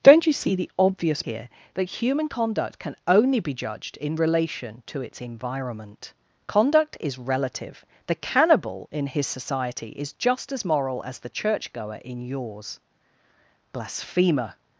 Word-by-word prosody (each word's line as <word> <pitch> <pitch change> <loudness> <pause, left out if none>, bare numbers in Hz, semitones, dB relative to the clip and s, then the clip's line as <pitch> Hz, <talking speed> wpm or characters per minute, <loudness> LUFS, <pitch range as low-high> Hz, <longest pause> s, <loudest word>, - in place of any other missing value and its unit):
Don't 305 +5 +12
you 315 - +5
see 195 - 0
the 180 -1 -3
obvious 185 -6 +3
here 115 +1 -5 0.3
that 185 0 -3
human 280 +6 +1
conduct 230 -6 -2
can - - -7
only 225 +7 +6
be 145 - -3
judged 110 -4 -7
in 150 +2 -3
relation 160 -8 0
to 140 -3 -5
its - - -11
environment? 120 -3 -7 0.3
Conduct 300 +9 +4
is 135 -4 -4
relative. 130 +1 -3 0.2
The - - +1
cannibal - - +3
in 145 -1 -2
his 140 0 -1
society 125 -4 -4
is 145 0 -6
just 250 +3 +1
as 260 -6 -3
moral 135 -6 0
as 130 0 -8
the 120 - -10
churchgoer 110 - -3
in 125 0 -9
yours." 120 -5 -7 0.9
"Blasphemer! 145 - 0
145 Hz, 145 wpm, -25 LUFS, 125-195 Hz, 0.9 s, Don't